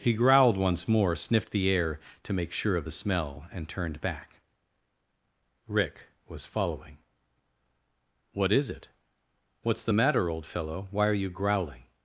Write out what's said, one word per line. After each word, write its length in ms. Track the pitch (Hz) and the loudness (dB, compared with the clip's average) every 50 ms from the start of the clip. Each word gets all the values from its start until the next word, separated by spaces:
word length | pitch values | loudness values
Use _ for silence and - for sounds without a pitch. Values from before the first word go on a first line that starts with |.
| - | 2
He 100 | 120 113 | 0 2
growled 440 | 107 117 131 135 139 135 120 101 | 4 4 6 6 8 6 6 4
once 300 | 95 95 92 90 82 - | 4 2 2 2 0 0
more, 280 | - 110 110 101 90 85 | 2 2 4 4 2 2
sniffed 360 | - - - 117 110 - - | -2 0 2 2 2 2 0
the 180 | - 101 92 95 | -2 0 2 2
air 300 | 95 90 85 80 76 - - - - _ _ | 2 2 0 -2 -4 -6 -12 -20 -20 _ _
to 100 | - 101 | -4 -2
make 180 | 92 87 82 | -2 -2 -2
sure 240 | - - - 110 95 | -4 -4 -2 0 0
of 120 | 85 73 | 0 -2
the 60 | 78 | -4
smell, 580 | - - - 104 95 87 78 71 69 69 76 - | -6 -4 -2 0 0 0 -2 -4 -8 -12 -14 -10
and 160 | - 95 80 | -10 -10 -8
turned 320 | - - 98 87 80 76 76 | -8 -6 -6 -4 -4 -4 -4
back. 400 | - 92 80 76 - _ - _ _ _ _ _ _ _ _ _ _ _ _ _ _ _ _ _ _ _ _ _ _ _ _ _ _ | -4 -4 -4 -6 -12 _ -20 _ _ _ _ _ _ _ _ _ _ _ _ _ _ _ _ _ _ _ _ _ _ _ _ _ _
Rick 420 | 107 104 107 92 80 - - - _ _ _ _ | -2 0 0 0 0 -4 -16 -20 _ _ _ _
was 180 | _ 85 78 - | _ -12 -12 -12
following. 540 | - - 110 98 87 80 73 - - 73 - _ _ _ _ _ _ _ _ _ _ _ _ _ _ _ _ _ _ _ _ _ _ _ _ _ _ | -6 -4 -2 -2 -2 -4 -6 -12 -18 -20 -20 _ _ _ _ _ _ _ _ _ _ _ _ _ _ _ _ _ _ _ _ _ _ _ _ _ _
"What 200 | _ 98 98 92 | _ 0 2 2
is 180 | 104 131 147 123 | 2 2 0 -2
it? 200 | 73 - - - _ _ _ _ _ _ _ _ _ _ _ _ _ _ _ | -8 -10 -12 -20 _ _ _ _ _ _ _ _ _ _ _ _ _ _ _
What's 200 | 117 110 - - | -2 -2 0 0
the 100 | - | 0
matter, 380 | 101 107 120 143 143 120 95 85 | 2 2 2 2 2 2 0 0
old 160 | 80 82 78 | -2 -6 -8
fellow? 440 | - - 87 80 78 80 92 101 95 | -8 -6 -6 -6 -4 -6 -8 -8 -6
Why 160 | 95 101 104 | -2 0 0
are 60 | 107 104 | 2 2
you 160 | 101 98 92 | 0 -2 -4
growling?" 560 | 87 87 98 101 104 98 87 73 69 - - _ _ _ | -4 -4 -2 0 0 0 -2 -4 -8 -16 -20 _ _ _